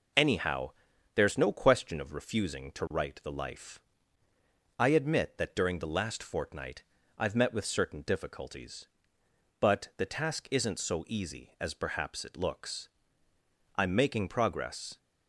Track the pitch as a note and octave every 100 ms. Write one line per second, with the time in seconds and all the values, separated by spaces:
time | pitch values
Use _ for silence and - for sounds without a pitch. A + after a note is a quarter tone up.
0 | _ - D3+ F#2 D#2+ C2+ C2 _ _ _
1 | _ - G#2 - C3 - C3+ B2+ - D#2+
2 | C#2 D2 - A2+ F#2 C2+ C#2 - F2 D#2
3 | D2 - D#2 C#2+ C2+ - - - _ _
4 | _ _ _ _ _ _ _ - B2 D#3
5 | C#3+ D#3 D#2+ - - - F2+ F2 E2 E2
6 | A2 - - E2+ C#2+ D2+ C2 C2 _ _
7 | _ - G#2+ A2+ B2 G#2+ - - F2+ D2+
8 | D2 F#2+ D2 - C2+ C2 A#1+ - - _
9 | _ _ _ _ _ _ G#2+ G2+ - -
10 | F#2+ - D#3 - - C3 A2+ F2 - E2+
11 | - G#2+ F2 B1+ B1 _ E2+ - E2 -
12 | D2+ - - - F2 - - - - _
13 | _ _ _ _ _ _ _ - F#2+ G2
14 | C#3 A#2 F#2 - A2 D#2 B1 - - -
15 | _ _